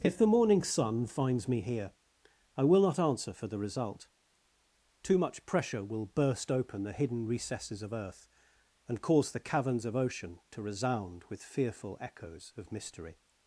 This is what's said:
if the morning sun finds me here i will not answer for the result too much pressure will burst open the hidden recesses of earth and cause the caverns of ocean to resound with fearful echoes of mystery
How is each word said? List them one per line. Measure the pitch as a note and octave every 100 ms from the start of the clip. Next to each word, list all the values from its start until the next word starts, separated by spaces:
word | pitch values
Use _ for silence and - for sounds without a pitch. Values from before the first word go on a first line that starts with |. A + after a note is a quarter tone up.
if | - -
the |
morning | A3 A#3 A3+ G3
sun | - - A2+ A2+
finds | A2+ - C3 B2 G2+
me | A#2+
here | G2+ A#2 G2 _ _ _ _ _ _ -
i |
will | C#3 F#3+
not | G3 D#3+
answer | D#3+ A#2 -
for | F#2
the | G#2 G#2+
result | G2+ C3 A2+ - - _ _ _ _ _ _ _ _ _
too | - F#3
much | D#3 - -
pressure | F#3 - A#2
will | G2 A2 G2+
burst | - C#3 A#2+ -
open | C3 C3 G2+
the | G2+
hidden | G2+ C#3 A#2+ A2+
recesses | A#2+ - B2 - G2+
of | G#2
earth | A2+ G2 - - _ _ _ _ _ -
and | A#2+
cause | - D#3+ B2+
the | B2
caverns | - D#3 C3 A#2+ A2+
of | A#2+
ocean | B2+ - E2+ E2+ _
to | -
resound | G#2 G2 B2+ A#2 F#2 F2 -
with | G2+
fearful | - - B2+ - G2+ F#2
echoes | B2 - E2 D#2+ - -
of | F2
mystery | G#2+ - - E2 D#2+ _ _